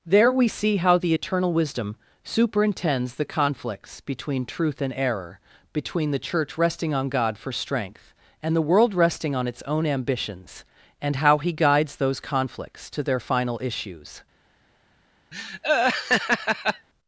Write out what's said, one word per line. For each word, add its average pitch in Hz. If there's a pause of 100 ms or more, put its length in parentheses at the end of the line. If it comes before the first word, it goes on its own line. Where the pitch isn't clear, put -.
There 208
we 254
see 214
how 180
the 165
Eternal 180
Wisdom 139 (280)
superintends 196
the 147
conflicts 135
between 135
truth 156
and 135
error, 101 (340)
between 151
the 139
Church -
resting 160
on 135
God 117
for -
strength, - (300)
and 160
the 160
world 208
resting 170
on 127
its -
own 156
ambitions, 120 (360)
and 143
how 147
He 160
guides 151
those 135
conflicts -
to -
their 131
final 123
issues. 90 (2750)